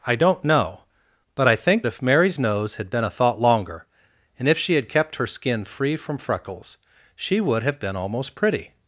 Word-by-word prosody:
'I 120 - +2
don't 175 +5 +3
know. 155 0 +2 0.5
But - - +3
I - - +7
think 195 +6 +2
if - - -5
Mary's 155 +6 +4
nose 105 -3 -1
had 95 - -8
been 115 -1 -1
a 105 - -2
thought 120 -3 +1
longer, 105 -9 +1 0.5
and 130 - -5
if 160 +1 +5
she 170 +1 +1
had 135 -7 0
kept 155 -1 0
her 120 - -2
skin 115 0 -2
free 135 +9 -3
from 150 -2 -8
freckles - - -7 0.4
she 195 +3 -1
would 115 - 0
have 145 0 -2
been 95 -2 -5
almost 115 +9 -5
pretty.' 215 0 -1
130 Hz, 205 wpm, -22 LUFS, 110-155 Hz, 0.5 s, I